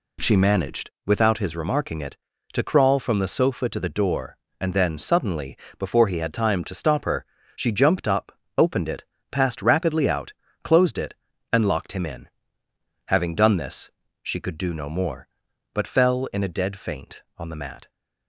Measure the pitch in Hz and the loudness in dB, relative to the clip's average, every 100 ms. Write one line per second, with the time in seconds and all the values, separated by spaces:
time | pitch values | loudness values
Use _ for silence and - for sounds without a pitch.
0 | _ - - 101 98 104 69 - - _ | _ -4 2 4 4 2 -2 -8 -12 _
1 | - 104 113 110 92 82 82 135 - 80 | -2 2 2 2 -4 -4 -2 -2 -4 -8
2 | 71 - _ _ _ - - 151 135 139 | -8 -12 _ _ _ -6 2 4 6 4
3 | - 104 95 - 135 127 123 107 82 87 | 2 0 2 2 0 0 -4 -2 -4 0
4 | 98 78 64 - _ _ 92 95 90 76 | 0 0 -6 -16 _ _ -2 0 0 -2
5 | - 175 123 80 69 - - - 95 120 | 0 0 0 -4 -6 -12 -20 -8 0 4
6 | 107 87 80 - 110 95 85 80 156 151 | 4 2 -4 -2 0 0 -2 -2 0 0
7 | - 69 - _ _ - 120 104 139 185 | 0 -4 -6 _ _ -4 -4 2 2 2
8 | - 98 - _ _ - 170 101 80 - | 0 -2 -4 _ _ 2 2 2 -2 -6
9 | _ _ _ 139 131 - 104 147 170 160 | _ _ _ 0 0 2 2 4 2 0
10 | 123 73 - - _ _ - 160 180 95 | 0 0 -4 -18 _ _ 4 4 4 0
11 | 76 - _ _ _ 117 104 82 - 98 | -6 -10 _ _ _ 0 2 0 -2 -6
12 | 85 64 - _ _ _ _ _ _ _ | -6 -8 -16 _ _ _ _ _ _ _
13 | - 95 85 82 110 95 67 - - _ | -2 0 0 2 2 2 -2 -6 -6 _
14 | _ _ - 87 - 78 92 78 73 82 | _ _ -8 -6 -6 -4 -4 -4 -4 -2
15 | 90 64 - _ _ _ _ - - 135 | -4 -4 -14 _ _ _ _ -6 -2 2
16 | 127 127 131 101 98 87 95 98 - 69 | 2 0 -4 -2 -2 -2 -4 -4 -8 -8
17 | - - _ - 82 78 69 60 - _ | -12 -20 _ -10 -8 -8 -10 -12 -20 _
18 | _ _ | _ _